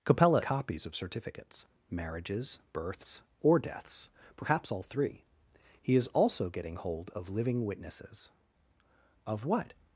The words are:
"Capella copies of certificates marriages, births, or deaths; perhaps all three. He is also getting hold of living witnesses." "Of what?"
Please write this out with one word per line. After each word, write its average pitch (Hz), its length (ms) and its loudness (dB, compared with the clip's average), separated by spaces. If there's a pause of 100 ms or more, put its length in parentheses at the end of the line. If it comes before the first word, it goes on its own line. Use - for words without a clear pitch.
"Capella 165 380 6
copies 135 440 -4
of 82 120 -8
certificates - 680 -10 (240)
marriages, 85 720 -4 (140)
births, - 500 -6 (180)
or 156 200 6
deaths; - 500 -8 (240)
perhaps - 380 -2
all 95 100 -4
three. - 400 -4 (580)
He 127 140 4
is 127 140 4
also 151 420 2
getting 85 240 -6
hold 87 360 -6
of 92 200 -10
living 117 380 0
witnesses." - 640 -8 (960)
"Of 107 180 -4
what?" 196 300 -2 (200)